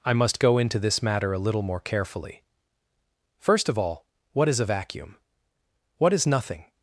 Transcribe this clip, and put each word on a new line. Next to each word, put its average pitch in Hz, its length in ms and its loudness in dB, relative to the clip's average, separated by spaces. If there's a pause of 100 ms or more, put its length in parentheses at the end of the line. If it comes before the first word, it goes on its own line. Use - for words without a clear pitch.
I 123 100 0
must 120 260 2
go 123 180 6
into 117 220 0
this 107 240 -2
matter 104 280 0
a 95 80 -2
little 107 220 -2
more 92 180 -4
carefully. - 640 -6 (960)
First 208 320 2
of 117 80 -2
all, 87 280 -4 (280)
what 151 160 2
is 123 100 0
a 120 60 0
vacuum? 98 540 -6 (800)
What 175 160 4
is 185 120 0
Nothing? 120 460 -2 (120)